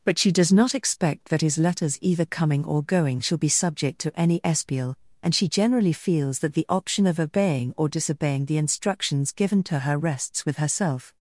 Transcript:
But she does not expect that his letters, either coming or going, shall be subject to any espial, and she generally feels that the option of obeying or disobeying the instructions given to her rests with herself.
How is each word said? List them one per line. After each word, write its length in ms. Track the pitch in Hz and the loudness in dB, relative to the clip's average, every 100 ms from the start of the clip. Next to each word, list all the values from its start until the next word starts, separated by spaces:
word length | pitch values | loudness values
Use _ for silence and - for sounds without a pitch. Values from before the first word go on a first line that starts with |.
But 140 | - 180 | 0 2
she 140 | 202 | 2
does 200 | 175 170 | 4 6
not 220 | 190 254 | 6 4
expect 560 | 269 - - 170 - - | 0 -4 0 -2 -2 -4
that 140 | 156 | 0
his 160 | 160 147 | 0 2
letters, 400 | 170 175 156 - | 0 0 -4 -2
either 240 | 185 170 | -2 0
coming 400 | 165 165 156 143 | -2 0 0 0
or 180 | 151 151 | 0 -2
going, 380 | 147 185 147 127 | 0 0 0 -2
shall 180 | - 165 | -4 -2
be 120 | 151 | 0
subject 500 | - 175 147 139 - | 0 -2 -2 -4 -4
to 200 | 156 - | -8 0
any 200 | 170 170 | 2 2
espial, 520 | - 156 - 131 127 139 - - | 0 -2 -2 -4 -4 -8 -16 -6
and 120 | 175 | -2
she 140 | - 180 | 0 0
generally 440 | - 220 247 190 | 2 2 2 2
feels 480 | 151 - 160 139 131 | 0 0 0 0 -2
that 140 | 156 | -2
the 120 | 160 - | -2 0
option 360 | 185 - - 196 | -2 -2 0 2
of 140 | 170 | 2
obeying 540 | 156 202 196 135 123 - | -2 0 0 0 -2 -2
or 140 | 156 | -2
disobeying 560 | 160 - 151 147 139 139 | 0 -4 -2 -2 -2 0
the 100 | 156 | 0
instructions 760 | 151 - 208 185 - 143 139 | 0 -2 -2 -2 -2 -2 -2
given 300 | - 196 202 | -2 0 2
to 160 | 180 147 | 0 -2
her 180 | 135 147 | 0 -2
rests 500 | 160 135 - - - | -2 -4 -6 -4 -4
with 120 | 147 | -2
herself. 560 | 151 - 185 131 - _ _ | -2 0 -2 -2 -8 _ _